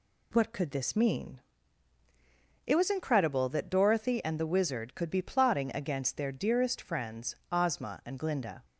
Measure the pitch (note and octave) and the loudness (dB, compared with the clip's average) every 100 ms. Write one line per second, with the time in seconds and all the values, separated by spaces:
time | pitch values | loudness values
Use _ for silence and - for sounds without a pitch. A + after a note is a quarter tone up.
0 | _ _ _ A#3 G#3+ - D#3+ C#3 - G#3 | _ _ _ 2 2 -2 -2 -2 -2 2
1 | A#3 C#3+ C3 C3 _ _ _ _ _ _ | 2 0 -6 -14 _ _ _ _ _ _
2 | _ _ _ _ _ _ - D#4 F#4 G4 | _ _ _ _ _ _ 0 2 2 -2
3 | - A3 D#3+ C#3 C3 D3 - F#3 G3+ A3 | 4 4 4 2 0 0 0 4 4 4
4 | - B3 D#3+ D#3 D#3+ F#3 E3+ B2 A2+ - | 0 -2 -2 -2 0 2 0 -2 -6 -4
5 | E3 F#3+ - - C4 D#3+ C3+ - C#3+ C3+ | -2 -2 0 2 4 2 -2 -4 -2 -2
6 | C3 - C#3+ C3+ G#3 A#3+ B3 - - D#3 | -4 -4 -6 -2 0 2 0 -4 -6 -4
7 | A2+ A2+ - - _ F3 F3 - A2 F#2+ | -4 -6 -10 -12 _ 0 0 0 -8 -8
8 | - C3 D#3 D3 A2+ F#2+ - | -10 -6 -2 -2 -4 -10 -16